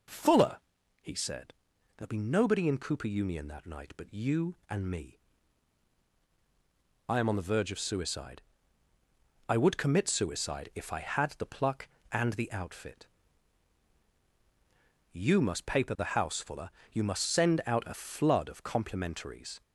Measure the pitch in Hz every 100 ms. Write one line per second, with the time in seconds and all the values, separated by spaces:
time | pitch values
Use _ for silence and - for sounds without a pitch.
0 | - - 294 311 - - _ _ _ _
1 | - - - 64 - - _ _ _ -
2 | 110 107 107 175 233 208 165 135 - 151
3 | 110 101 98 82 73 73 - 73 - -
4 | 90 101 123 156 170 175 _ 104 95 87
5 | - _ _ _ _ _ _ _ _ _
6 | _ _ _ _ _ _ _ _ _ _
7 | - 120 113 104 87 110 98 98 - 98
8 | 80 - - - _ _ _ _ _ _
9 | _ _ _ _ - 117 131 - 143 160
10 | 202 - 90 71 - 71 - - - 80
11 | 78 - 143 - - - 135 135 - _
12 | _ 113 117 110 113 104 85 - - 64
13 | - _ _ _ _ _ _ _ _ _
14 | _ _ _ _ _ _ _ _ _ _
15 | _ 87 107 196 113 85 - 143 123 -
16 | 95 117 82 - - 71 85 - - 113
17 | 104 92 - - 170 165 - 117 - -
18 | - - 151 120 73 - - 117 107 92
19 | 87 82 76 62 60 - _